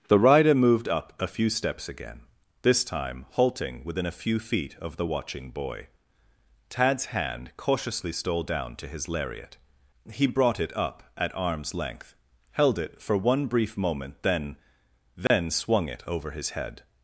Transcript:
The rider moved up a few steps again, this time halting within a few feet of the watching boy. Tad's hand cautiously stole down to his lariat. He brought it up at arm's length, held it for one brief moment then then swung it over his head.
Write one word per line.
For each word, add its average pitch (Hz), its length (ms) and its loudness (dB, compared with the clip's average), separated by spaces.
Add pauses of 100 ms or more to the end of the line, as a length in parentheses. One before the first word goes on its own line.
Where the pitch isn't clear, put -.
The 104 120 8
rider 151 340 8
moved 120 360 4
up 80 300 -2
a - 80 0
few 113 220 0
steps - 380 -4
again, 57 340 -12 (420)
this 123 200 4
time 65 480 -6
halting 73 540 0
within 85 200 -2
a 85 120 -6
few 113 220 -2
feet 87 400 -4
of 80 180 -8
the 87 80 -2
watching 71 460 -6
boy. 62 380 -8 (800)
Tad's 131 380 0
hand 64 500 -6
cautiously - 560 -2
stole 85 320 -2
down 67 320 -4
to 73 120 -12
his 76 200 -8
lariat. 67 500 -6 (540)
He 135 140 2
brought 123 340 2
it 80 160 -2
up 87 280 -4 (140)
at 87 180 -2
arm's 82 380 -2
length, 71 420 -8 (360)
held 135 260 4
it - 240 -6
for 104 160 0
one 127 280 2
brief 113 300 0
moment 73 460 -2
then 76 360 0 (580)
then 90 340 0
swung 95 400 0
it 60 180 -12
over 78 240 -4
his 73 180 -8
head. 58 320 -8 (220)